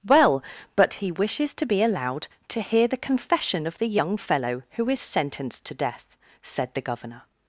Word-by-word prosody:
"Well, 260 - +7 0.3
but 195 - +5
he 195 -3 -3
wishes 215 - +1
to 310 - -1
be 210 -5 +2
allowed 150 - 0 0.2
to 230 - -1
hear 225 +3 +4
the 255 +1 -3
confession 255 - +1
of 165 - -5
the 230 - 0
young 210 -2 +1
fellow 125 - -1
who 230 +1 -2
is 265 -1 +2
sentenced 140 -3 -2
to - - -2
death," - - -5 0.3
said 125 0 -4
the 135 - -3
governor. 120 -1 -8
200 Hz, 185 wpm, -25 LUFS, -, 0.3 s, Well